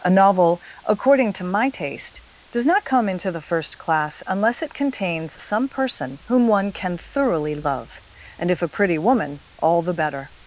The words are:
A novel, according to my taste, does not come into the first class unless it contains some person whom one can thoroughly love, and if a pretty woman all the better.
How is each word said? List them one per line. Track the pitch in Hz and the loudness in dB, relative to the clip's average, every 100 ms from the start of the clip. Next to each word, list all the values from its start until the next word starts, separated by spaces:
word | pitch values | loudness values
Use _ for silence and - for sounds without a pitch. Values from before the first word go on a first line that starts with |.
A | 165 | 4
novel, | 190 196 185 170 175 - - | 6 6 6 4 2 -6 -8
according | - 208 262 277 226 | -2 0 4 4 4
to | - | -2
my | 180 196 262 | -4 0 -2
taste, | - 147 135 - - - - - | -4 -8 -4 -6 -8 -20 -20 -8
does | 240 | -2
not | 254 381 | 2 0
come | - 262 214 | 2 0 2
into | 185 196 | -2 -4
the | 165 - | -6 -2
first | 170 156 - | -2 -2 -8
class | - 156 151 - | -2 0 0 -6
unless | - 190 214 247 | -4 0 0 0
it | 294 | -6
contains | - 285 - 185 165 160 - | -4 -4 -2 -4 -4 -6 -8
some | - 214 269 | -4 -2 -2
person | - 262 - 131 139 - | -2 -4 -2 -6 -10 0
whom | 247 233 | 2 4
one | 202 202 | 2 0
can | - 185 175 | -4 -6 -6
thoroughly | - 277 269 165 151 147 | -6 -2 0 0 -2 -4
love, | 147 131 117 - - - - - | -2 -4 -6 -18 -20 -20 -20 -4
and | 175 | -2
if | 180 | 0
a | 165 | -2
pretty | - 196 160 | 0 0 2
woman | 185 254 147 143 - - | 2 2 0 -8 -16 -2
all | 160 170 | 2 2
the | 170 | 0
better. | 165 151 139 135 - | -2 -2 -4 -12 -18